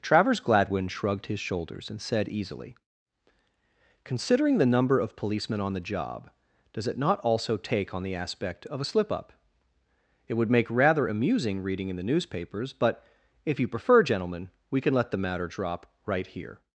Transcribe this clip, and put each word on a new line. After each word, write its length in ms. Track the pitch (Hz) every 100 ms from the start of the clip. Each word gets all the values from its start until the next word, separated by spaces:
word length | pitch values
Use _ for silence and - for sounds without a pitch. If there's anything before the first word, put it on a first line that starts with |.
Travers 380 | - 156 220 220
Gladwin 480 | - 104 98 98 92
shrugged 400 | - 104 101 -
his 120 | 104
shoulders 520 | - 92 82 101 -
and 100 | 107
said 260 | - 110 101
easily: 480 | 107 95 64 62 - _ _ _ _ _ _ _ _ _ _ _ _
"Considering 540 | - 123 - 247 294 254
the 80 |
number 340 | 127 123 127 131
of 160 | 110
policemen 460 | - 104 104 - 107
on 120 | 98
the 140 | 95 85
job, 440 | 95 64 58 - _ _ _ _
does 140 | - 107
it 100 | -
not 220 | 147 202
also 360 | 117 113 -
take 380 | 107 - 107 92
on 80 | 92
the 140 | 95
aspect 500 | 90 87 - 95 87
of 160 | - 135
a 40 |
slip 280 | 139 220 208
up? 220 | 90 - _ _ _ _ _ _ _ _ _ _
It 100 | 113
would 140 | 113
make 200 | 120 113
rather 380 | 117 143 160 107
amusing 540 | 107 143 247 117 95
reading 280 | 95 95 95
in 80 | 90
the 120 | 95
newspapers, 600 | 160 - 90 87 98 135
but 320 | - 117 - _ _ _ _
if 160 | - 143
you 80 | 123
prefer, 340 | 117 - 240
gentlemen, 480 | 151 101 90 87 90 _ _
we 100 | 135
can 140 | 147
let 180 | 131 117
the 60 | 98
matter 300 | 92 90 85
drop 380 | - 90 87 - _ -
right 220 | 95 92
here." 340 | 95 57 - _